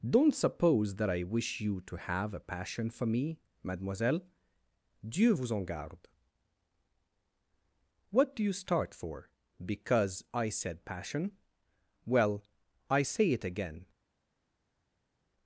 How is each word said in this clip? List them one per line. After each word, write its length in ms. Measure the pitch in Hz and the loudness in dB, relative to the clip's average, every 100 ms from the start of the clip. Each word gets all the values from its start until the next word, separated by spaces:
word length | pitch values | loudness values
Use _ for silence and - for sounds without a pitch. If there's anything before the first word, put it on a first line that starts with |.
| 117 | 6
Don't 260 | 226 311 | 6 6
suppose 600 | - 156 - 170 123 104 | 4 -2 2 4 4 2
that 160 | 98 104 | 0 0
I 100 | 90 | 0
wish 400 | 90 113 - - | 0 -2 -2 -4
you 200 | 104 95 | -2 -2
to 140 | 92 | -6
have 380 | 87 - 90 104 | -10 -4 -4 -2
a 60 | 95 | -6
passion 520 | - 90 92 - 113 | -8 -8 -6 -4 -6
for 160 | - 117 | -2 0
me, 320 | 117 151 160 _ _ | 0 -2 -6 _ _
Mademoiselle; 600 | 95 92 95 98 117 165 - _ _ _ _ _ _ _ 110 | -6 -4 -4 0 0 0 -4 _ _ _ _ _ _ _ -8
Dieu 280 | 135 240 | 2 4
vous 200 | 165 123 | 4 0
en 140 | 107 | -2
garde! 420 | 92 80 76 80 - _ _ _ _ _ _ _ _ _ _ _ _ _ _ _ _ _ _ _ _ | -2 -6 -6 -12 -20 _ _ _ _ _ _ _ _ _ _ _ _ _ _ _ _ _ _ _ _
What 260 | 214 277 - | 2 2 0
do 60 | |
you 100 | 208 | -2
start 400 | 185 - 170 90 | -2 -2 -2 -2
for? 380 | - 85 71 - _ _ _ | -6 -10 -10 -14 _ _ _
Because 640 | 92 101 - 123 101 92 - | -6 -6 2 2 2 -2 -8
I 160 | 123 113 | -4 -4
said 340 | - - 85 | -4 -6 -8
passion? 480 | - 90 - 143 190 _ _ _ _ _ _ _ | -10 -10 -6 -4 -4 _ _ _ _ _ _ _
Well, 380 | - 123 107 101 _ _ _ _ _ | 2 4 4 0 _ _ _ _ _
I 100 | 139 | 0
say 300 | 143 - 202 | 0 2 2
it 120 | 127 | 2
again. 440 | 95 90 87 80 95 _ _ _ _ _ _ _ _ _ _ _ _ _ _ _ | -2 -4 -6 -8 -16 _ _ _ _ _ _ _ _ _ _ _ _ _ _ _